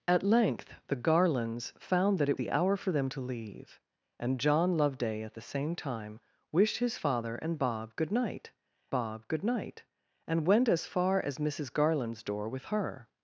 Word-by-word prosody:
At 180 Hz, 0 st, +4 dB
length 220 Hz, +2 st, +3 dB
the 140 Hz, -, 0 dB
Garlands 125 Hz, -6 st, +2 dB
found 190 Hz, +2 st, +2 dB
that 145 Hz, -3 st, +2 dB
it 140 Hz, -, +1 dB
the -, -, -4 dB
hour 195 Hz, +3 st, +3 dB
for 190 Hz, -1 st, -2 dB
them 135 Hz, -3 st, +1 dB
to 135 Hz, -, -6 dB
leave, 120 Hz, -5 st, -8 dB, 0.4 s
and 130 Hz, +2 st, -1 dB
John 160 Hz, +6 st, +3 dB
Loveday 125 Hz, -7 st, 0 dB
at 110 Hz, -, -9 dB
the 115 Hz, -, -11 dB
same 145 Hz, +7 st, -3 dB
time 115 Hz, -7 st, -6 dB, 0.3 s
wished 200 Hz, +7 st, +4 dB
his 245 Hz, -1 st, 0 dB
father 120 Hz, -5 st, -1 dB
and 160 Hz, +5 st, -3 dB
Bob 115 Hz, -4 st, -2 dB
good 160 Hz, +2 st, -1 dB
night 240 Hz, 0 st, -2 dB, 0.4 s
Bob 110 Hz, -3 st, -3 dB
good 160 Hz, +3 st, -2 dB
night, 240 Hz, +3 st, -3 dB, 0.4 s
and 165 Hz, -1 st, 0 dB
went 220 Hz, +6 st, +6 dB
as 170 Hz, -7 st, +2 dB
far 185 Hz, +1 st, +2 dB
as 145 Hz, +1 st, -5 dB
Missus 150 Hz, -2 st, -2 dB
Garland's 130 Hz, -6 st, +1 dB
door 105 Hz, +1 st, -3 dB
with 130 Hz, +2 st, -7 dB
her. 190 Hz, -, -3 dB
145 Hz, 180 wpm, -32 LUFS, 120-180 Hz, 0.4 s, went